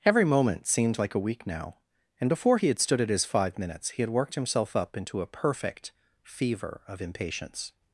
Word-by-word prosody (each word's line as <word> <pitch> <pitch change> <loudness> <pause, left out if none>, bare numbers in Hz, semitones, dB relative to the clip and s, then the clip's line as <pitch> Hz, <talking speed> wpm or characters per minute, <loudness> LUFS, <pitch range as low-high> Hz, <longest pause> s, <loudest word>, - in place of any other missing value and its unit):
Every 215 0 +7
moment 135 - +3
seemed 115 -1 +3
like 105 -2 -1
a 100 - -1
week 115 +2 -4
now; 80 -5 -8 0.4
and 125 - +1
before 245 - +5
he 215 -6 +3
had - - +1
stood 135 -4 +4
at 115 - 0
his 95 -4 +3
five 95 0 0
minutes, 85 -4 -5
he - - -4
had 115 - 0
worked 130 +8 0
himself 125 -6 0
up - - -2
into - - -6
a - - -4
perfect - - -3 0.3
fever 120 -5 -4
of 95 0 -12
impatience. 90 -2 -6
115 Hz, 205 wpm, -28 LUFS, 95-140 Hz, 0.4 s, Every